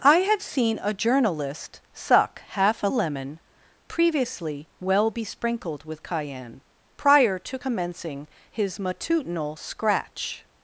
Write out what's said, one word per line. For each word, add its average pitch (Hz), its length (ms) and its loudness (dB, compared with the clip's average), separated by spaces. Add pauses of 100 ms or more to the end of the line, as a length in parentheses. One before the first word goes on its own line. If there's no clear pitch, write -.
I 302 140 8
have 381 240 2
seen 226 400 0
a 208 140 -2
journalist 190 840 0 (140)
suck - 560 2
half 208 320 0
a 311 60 0
lemon, 156 520 -2 (480)
previously 247 800 0 (120)
well 196 320 2
besprinkled 226 720 -4
with 156 180 -8
cayenne, 131 600 -6 (360)
prior 269 400 4
to 254 220 -8
commencing 175 720 -6 (220)
his 196 280 -2
matutinal 180 760 -2
"scratch." - 920 -4 (160)